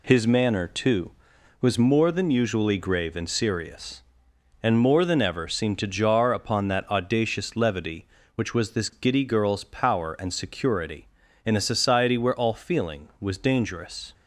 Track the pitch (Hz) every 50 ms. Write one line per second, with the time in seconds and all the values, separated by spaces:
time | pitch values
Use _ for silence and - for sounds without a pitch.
0 | - - 131 123 110 117 120 123 127 123 110 95 87 85 - - - 131 120 92
1 | 82 - - _ _ _ _ _ _ _ _ _ - 127 113 120 120 127 143 147
2 | 160 170 165 180 190 170 131 123 123 107 - 110 107 104 101 95 87 92 92 87
3 | 85 82 80 85 85 - - - 117 107 95 85 80 82 - - - - - -
4 | _ _ _ _ _ _ _ _ _ _ _ _ - 113 113 117 120 131 143 165
5 | 180 175 170 147 110 92 82 85 82 82 - - 113 107 101 95 110 101 92 101
6 | 110 107 110 113 120 123 113 90 - - 110 101 101 98 95 95 - - 104 98
7 | 90 90 113 113 113 110 - - 101 - - 113 117 113 95 92 82 82 82 85
8 | - _ _ _ _ _ _ - 113 - - 120 110 101 - 117 104 - _ _
9 | - 127 127 139 135 120 117 107 104 101 101 98 - _ - - - 127 110 90
10 | 82 80 78 - 92 92 - - - - - - - 135 110 90 82 78 78 73
11 | - - _ _ _ _ _ _ _ 113 110 104 - - 117 - - - 123 120
12 | 123 123 123 120 117 123 - - 120 113 110 - - - 175 147 98 80 76 71
13 | 76 - _ _ 98 98 92 95 - 135 131 127 110 95 92 82 82 - - -
14 | - - - _ _